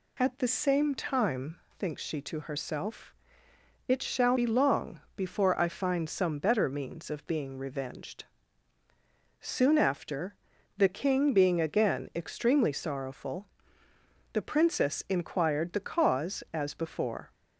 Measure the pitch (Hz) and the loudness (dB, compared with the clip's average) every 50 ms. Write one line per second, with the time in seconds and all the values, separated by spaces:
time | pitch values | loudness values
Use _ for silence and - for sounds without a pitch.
0 | _ _ _ - 254 269 - _ 262 247 - - - 277 277 285 302 294 269 - | _ _ _ 0 0 0 0 _ -2 -2 -2 0 2 2 4 4 2 0 -2 -4
1 | - - 277 262 226 170 131 127 131 156 165 - _ _ _ _ - 170 156 - | -4 -2 0 0 2 2 0 -2 -4 -6 -8 -12 _ _ _ _ -4 -4 -4 -6
2 | - - - 147 143 - - 151 151 - 151 143 - - 160 147 160 214 226 - | -8 -6 -6 -6 -6 -6 -8 -6 -6 -6 -8 -8 -4 -4 -4 -4 -4 -6 -8 -10
3 | - - - _ _ _ _ _ _ _ - _ _ _ _ _ _ - 254 254 | -20 -20 -20 _ _ _ _ _ _ _ -20 _ _ _ _ _ _ 0 0 0
4 | - - - - 247 247 254 240 240 233 220 240 277 285 190 123 67 - - - | 0 -6 0 2 2 4 4 2 2 2 4 4 4 4 4 2 0 -4 -12 -16
5 | - _ _ - 190 175 - - 196 185 - - 170 170 - - 196 180 180 175 | -18 _ _ -6 -6 -4 0 2 2 2 4 2 0 -2 0 -2 0 0 0 0
6 | 165 156 - - 185 165 151 143 - 196 240 233 175 131 139 143 139 - 135 156 | -2 -4 -2 -2 -2 -2 0 0 2 2 2 4 2 0 0 -4 -6 -6 -8 -12
7 | - - 151 147 _ - 160 156 139 135 135 131 135 135 139 143 135 123 127 127 | -8 -8 -8 -8 _ -4 -4 -4 -2 -6 -6 -6 -8 -4 -4 -4 -4 -4 -8 -12
8 | - - - - - _ _ _ _ _ _ _ _ _ _ _ _ _ _ _ | -14 -14 -16 -16 -18 _ _ _ _ _ _ _ _ _ _ _ _ _ _ _
9 | _ _ _ _ _ _ _ _ - - - - 254 277 311 311 202 135 135 - | _ _ _ _ _ _ _ _ -12 -12 0 2 4 4 6 4 4 2 0 -2
10 | - - 139 139 165 202 - _ _ _ _ _ _ _ _ - 202 190 190 - | -6 -8 -6 -6 -6 -8 -10 _ _ _ _ _ _ _ _ 2 2 2 2 0
11 | - 277 262 262 285 294 226 196 185 185 180 170 160 151 - 208 220 190 135 127 | 0 2 2 4 2 4 4 6 4 6 4 2 0 2 2 2 2 4 2 0
12 | - - _ 175 - - - - - 233 277 302 240 156 139 - - 165 143 135 | -4 -6 _ -8 -8 -8 -10 0 2 4 4 4 4 2 0 -2 -4 -4 -4 -4
13 | 135 131 135 - - 135 135 185 202 _ _ _ _ _ _ _ _ _ _ _ | -6 -8 -8 -8 -6 -6 -6 -6 -8 _ _ _ _ _ _ _ _ _ _ _
14 | _ _ _ _ _ _ - 214 - - - 294 339 330 - - 147 147 - - | _ _ _ _ _ _ -4 -4 -4 0 2 4 4 4 4 2 0 0 0 -6
15 | - - 190 175 165 - - 190 165 160 147 147 170 175 - 202 - - - 339 | -4 -2 -2 -2 -2 -2 0 2 2 2 2 0 -2 -2 -4 -6 -6 -2 0 2
16 | 311 190 131 131 151 185 - - - _ - 160 143 143 - - 165 - - - | 4 4 4 2 -2 -4 -6 -10 -10 _ -4 -4 -4 -4 -4 -6 -6 -6 -4 -4
17 | 147 120 117 - 147 - _ _ _ _ _ | -4 -4 -4 -6 -10 -14 _ _ _ _ _